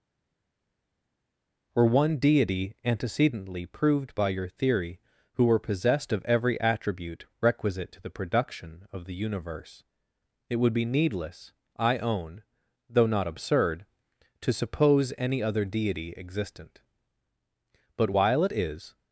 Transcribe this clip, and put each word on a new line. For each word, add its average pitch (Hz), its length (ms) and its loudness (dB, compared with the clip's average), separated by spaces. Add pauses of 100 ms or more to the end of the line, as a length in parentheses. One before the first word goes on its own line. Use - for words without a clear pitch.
(1700)
Were 120 120 6
one 143 320 4
deity 107 560 2 (100)
antecedently 113 800 0
proved 143 500 0
by 101 160 0
your 92 180 -4
theory, 92 520 -2 (340)
who 123 100 2
were 113 160 4
possessed 120 520 -2
of 98 120 -2
every 120 360 0
attribute 90 680 -4 (140)
requisite 101 540 -2
to - 100 -20
the 95 80 -10
production 92 840 -4
of 90 140 -10
the 92 80 -10
universe; 90 720 -8 (640)
it 120 80 -4
would 120 160 4
be 117 140 0
needless, 120 680 -2 (240)
I 117 220 0
own, 95 460 -4 (440)
(though 117 180 4
not 101 220 0
absurd,) 90 580 -2 (540)
to 120 140 -2
suppose 139 640 2
any 127 260 -2
other 107 220 0
deity 95 480 -4
existent. 90 680 -10 (1160)
But 107 140 2
while 104 360 4
it 196 80 -2
is 80 440 -4 (160)